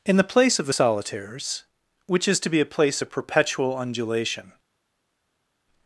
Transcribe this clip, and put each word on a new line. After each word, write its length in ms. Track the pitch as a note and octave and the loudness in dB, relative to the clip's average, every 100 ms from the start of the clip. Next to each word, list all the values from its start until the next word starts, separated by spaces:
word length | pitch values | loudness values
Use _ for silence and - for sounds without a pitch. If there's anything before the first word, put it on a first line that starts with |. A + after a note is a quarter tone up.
In 140 | - F#3+ | 4 2
the 60 | |
place 340 | F#3+ B3 B3+ - | 4 4 4 2
of 80 | |
the 80 | C#3+ | -2
solitaires. 920 | - B2+ G#2+ - G#2+ G2+ C3 - - _ _ _ _ | 2 2 2 -4 -10 -10 -12 -10 -10 _ _ _ _
Which 240 | - F3+ G3+ | -4 -2 0
is 100 | F3+ | 0
to 100 | - | 0
be 100 | D#3 | 0
a 40 | |
place 380 | C#3 - D3 - | 0 2 2 0
of 80 | C3 | -6
perpetual 680 | - - D#3 D3 - C3 C3 | -6 0 2 2 0 -2 -2
undulation. 760 | B2+ A#2 A2+ A2+ A2+ - F#2+ _ _ _ _ _ _ _ _ _ _ _ _ _ | -6 -4 -2 -2 -2 -8 -14 _ _ _ _ _ _ _ _ _ _ _ _ _